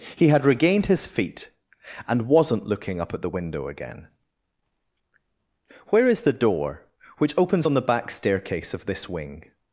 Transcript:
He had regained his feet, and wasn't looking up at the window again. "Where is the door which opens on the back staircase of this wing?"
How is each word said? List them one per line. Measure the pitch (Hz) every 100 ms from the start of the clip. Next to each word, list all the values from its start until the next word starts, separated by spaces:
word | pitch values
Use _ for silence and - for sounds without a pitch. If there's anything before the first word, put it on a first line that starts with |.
| -
He | - 160
had | 147
regained | 135 123 165 202 196
his | 185 -
feet, | - 90 - - _ _ _ - - -
and | 117 117
wasn't | 156 156 107 104
looking | 101 - 90
up | 85
at | 87
the | 87
window | 90 85 78 67
again. | 73 62 - - _ _ _ _ _ _ _ _ _ _ _ _ _ _ _ _ - -
"Where | 214 254
is | 226
the | 147
door | 120 113 85 73 71 _ _ - -
which | 147 -
opens | 180 185
on | 151
the | 139
back | 123 117 -
staircase | - 104 95 - 87 -
of | 92
this | - 95 -
wing?" | 87 73 76 - _ _